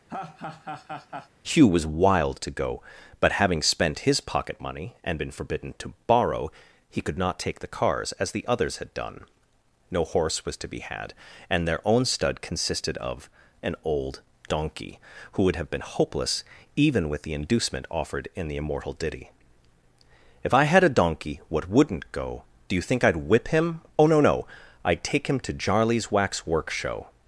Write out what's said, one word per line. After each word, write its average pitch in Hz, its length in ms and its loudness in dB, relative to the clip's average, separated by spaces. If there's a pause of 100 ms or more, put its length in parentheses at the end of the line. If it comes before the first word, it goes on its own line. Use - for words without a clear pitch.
(1500)
Hugh 147 220 8
was 82 180 4
wild 78 560 2
to - 80 -8
go, 65 320 -6 (380)
but 82 140 4
having 90 280 2
spent 78 380 0
his 139 200 2
pocket - 400 -6
money 69 340 -10 (100)
and 78 160 -4
been 73 140 -6
forbidden 71 480 -8
to - 140 -12 (140)
borrow, 80 420 2 (400)
he - 120 -4
could 76 160 -4
not 90 200 -2
take - 220 -6
the - 80 -10
cars 71 460 -2
as - 180 -4
the - 160 -6
others 95 300 0
had - 160 -12
done; 55 320 -8 (680)
no 87 140 0
horse 80 400 -2
was 76 100 -6
to - 140 -12
be 58 100 -10
had, 52 340 -10 (360)
and 87 180 2
their 82 160 0
own 117 220 4
stud 69 340 -2
consisted - 600 -4
of 64 300 -8 (320)
an - 220 -4
old 69 380 -4 (260)
donkey, 78 520 -6 (340)
who 104 100 2
would 90 140 4
have 80 120 -6
been 69 140 -6
hopeless - 600 -2 (320)
even 123 320 2
with 73 140 -4
the 78 100 -6
inducement 73 580 -2
offered 71 440 -4
in 87 120 -6
the 73 80 -6
immortal 73 380 -4
ditty, - 360 -6 (1160)
"If - 80 2
I 131 100 6
had 180 220 6
a 131 120 4
donkey 80 520 0
what 78 180 -2
wouldn't 98 460 2
go, 64 300 -6 (260)
Do 98 60 0
you 90 60 2
think 123 220 0
I'd 82 240 2
whip 107 220 4
him? 165 320 0 (180)
Oh, 151 80 8
no, 156 140 6
no! 82 260 4 (380)
I'd 87 180 2
take - 240 -2
him 135 140 -2
to - 120 -8
Jarley's 110 560 0
Wax 98 380 0
work 80 220 0
Show." 55 380 -6 (200)